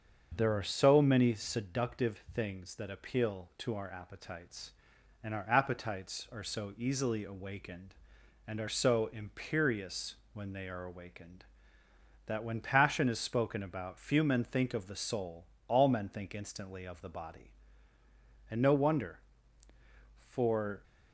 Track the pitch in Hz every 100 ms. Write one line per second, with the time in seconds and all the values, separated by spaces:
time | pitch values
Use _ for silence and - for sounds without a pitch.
0 | _ - _ - 113 104 92 - 139 147
1 | 139 131 123 107 - 120 98 95 120 -
2 | 120 101 - - 104 95 90 - 101 98
3 | - 131 113 95 87 - - 104 98 92
4 | 90 95 - 85 87 - - - _ _
5 | _ _ 110 107 98 127 131 123 113 95
6 | 92 - - 113 98 - 101 101 120 131
7 | 131 110 98 98 98 98 - 87 95 -
8 | - - - - - 110 107 - 131 117
9 | 110 110 104 - - 156 151 107 92 -
10 | - - - 104 101 95 95 90 90 87
11 | 87 - 85 90 - - - - _ -
12 | - - - 110 113 113 - 135 143 -
13 | 131 113 - 123 110 107 98 92 92 90
14 | - 147 156 127 117 131 127 113 92 98
15 | - 113 90 85 - _ - 120 139 117
16 | 101 107 98 104 101 - 95 95 90 85
17 | 92 87 82 82 - - - - - _
18 | _ - - - - 113 135 143 143 156
19 | 90 - - _ _ - - - - -
20 | - - - - 120 110 104 98 - _
21 | _